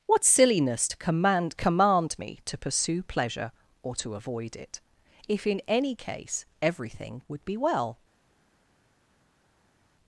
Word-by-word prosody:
What 435 Hz, 0 st, +4 dB
silliness 165 Hz, -, +6 dB
to -, -, -7 dB
command 175 Hz, -1 st, +1 dB
command 185 Hz, -3 st, +3 dB
me -, -, -12 dB
to 145 Hz, -, -6 dB
pursue 165 Hz, +5 st, -1 dB
pleasure 115 Hz, -, -4 dB, 0.3 s
or 125 Hz, -1 st, -8 dB
to 110 Hz, -4 st, -5 dB
avoid 115 Hz, +1 st, -9 dB
it, -, -, -13 dB, 0.5 s
if 210 Hz, 0 st, -3 dB
in 205 Hz, -2 st, 0 dB
any 250 Hz, +5 st, +1 dB
case -, -, -7 dB, 0.2 s
everything 125 Hz, -6 st, -4 dB
would 145 Hz, +2 st, -12 dB
be 195 Hz, +2 st, -5 dB
well! 310 Hz, +6 st, -1 dB
170 Hz, 125 wpm, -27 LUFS, 125-205 Hz, 0.5 s, silliness